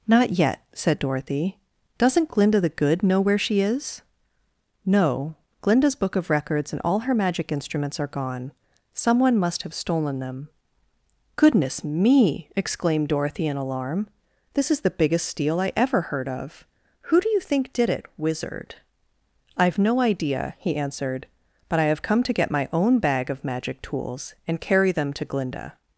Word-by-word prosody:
"Not 235 +1 +6
yet," 175 -6 +1
said 160 -4 0
Dorothy. 140 +8 -3 0.4
"Doesn't 285 +7 +4
Glinda 210 0 +4
the 170 -4 +1
Good 155 +4 0
know 190 0 +4
where 200 +1 +3
she 205 0 +1
is?" 230 +9 -2 0.8
"No. 160 -6 +2 0.3
Glinda's 260 +7 +4
Book 195 -6 -3
of 180 -4 -2
Records 150 -1 -1
and - - -4
all 175 +5 +1
her 260 +4 -1
magic 180 -8 -1
instruments 145 0 -4
are 145 - -2
gone. 130 -1 -6 0.4
Someone 245 +1 +3
must 175 -3 0
have - - -11
stolen 155 -7 -2
them." 130 +3 -9 0.9
"Goodness 240 - +4
me!" 180 - +3
exclaimed 160 -6 -1
Dorothy 145 +1 -1
in 145 -2 -2
alarm. 135 +9 -4 0.5
"This 280 +1 +1
is 300 - +1
the 190 - +1
biggest 165 +1 +1
steal 155 +2 -1
I 190 0 0
ever 245 -3 +2
heard 140 -5 -5
of. 135 +4 -9 0.4
Who 335 +2 +5
do 440 - -1
you 420 -2 +3
think 275 -7 -2
did 240 -2 +1
it, - - -3
Wizard?" 160 0 -5 0.8
"I've 180 +2 +2
no 220 +5 +3
idea," 175 - 0
he 165 -7 -3
answered. 140 -2 -4 0.4
"But 165 -1 +1
I - - +3
have 155 0 +1
come 220 +3 +2
to 250 0 -1
get - - 0
my 140 -3 -1
own 210 +10 +4
bag 135 - 0
of 140 +1 -6
magic 125 0 -5
tools 130 -1 -7
and 165 0 -3
carry 190 -1 +3
them 145 -4 -2
to - - -6
Glinda. 135 -2 -6
165 Hz, 170 wpm, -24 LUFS, 145-210 Hz, 0.9 s, Not